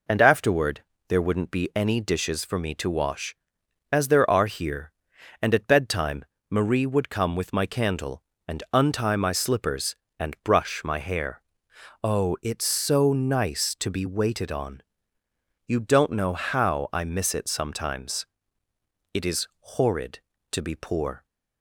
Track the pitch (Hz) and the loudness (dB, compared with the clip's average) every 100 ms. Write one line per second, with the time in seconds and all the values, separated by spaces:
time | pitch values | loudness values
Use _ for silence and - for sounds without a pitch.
0 | - 104 120 151 113 82 76 73 _ _ | -2 6 8 8 2 2 0 -4 _ _
1 | _ 92 87 87 87 90 87 107 104 117 | _ 0 2 0 -2 -2 -2 0 0 0
2 | 107 82 - 78 - 95 80 76 92 80 | 0 -2 0 -4 -4 -4 -4 -4 -2 0
3 | 71 71 - - _ _ _ _ _ 143 | -2 -4 -10 -12 _ _ _ _ _ -2
4 | 135 147 - 95 104 - 80 71 73 _ | 4 4 6 4 2 -2 -6 -6 -10 _
5 | _ _ - - 113 107 - 143 127 98 | _ _ -20 -4 2 2 4 4 4 -2
6 | 78 71 - _ _ 104 104 127 135 139 | -2 -4 -12 _ _ 0 2 0 2 0
7 | - 107 90 87 90 98 98 - 110 87 | -2 -2 0 0 -2 -2 -2 0 -2 -2
8 | 71 65 _ _ - 80 - 131 143 135 | -6 -10 _ _ -10 -10 0 2 2 0
9 | 110 104 95 90 - 123 76 67 - - | -2 0 0 -2 -2 -2 -2 -4 -6 -8
10 | _ _ 80 - - 95 - - 78 76 | _ _ -8 -6 2 2 2 -8 -4 -6
11 | 71 90 69 - _ _ _ - - - | -4 -4 -4 -10 _ _ _ -20 -20 -6
12 | 110 104 92 85 113 113 - - - 143 | -2 2 0 -2 -4 -4 -2 -2 2 4
13 | 139 139 131 135 95 71 - - - 95 | 4 2 0 0 0 -2 -4 -4 -4 -4
14 | 95 98 107 113 87 73 69 69 _ _ | -4 0 0 0 -6 -6 -8 -12 _ _
15 | _ _ _ _ _ _ - 120 110 139 | _ _ _ _ _ _ -4 -4 4 4
16 | 147 107 92 87 - 135 107 73 69 87 | 4 0 -2 -2 -2 0 2 0 -4 -4
17 | 85 87 92 80 - - 76 - 78 65 | -4 -2 -2 -4 -4 -4 -4 -4 -6 -6
18 | 65 - - _ _ _ _ _ _ _ | -8 -10 -10 _ _ _ _ _ _ _
19 | _ 101 87 80 - _ - - 127 85 | _ -4 -2 -4 -6 _ -12 0 0 0
20 | 64 - _ _ _ - 78 78 - 85 | -6 -14 _ _ _ -8 -6 -10 -4 -4
21 | 71 64 _ _ _ _ | -2 -6 _ _ _ _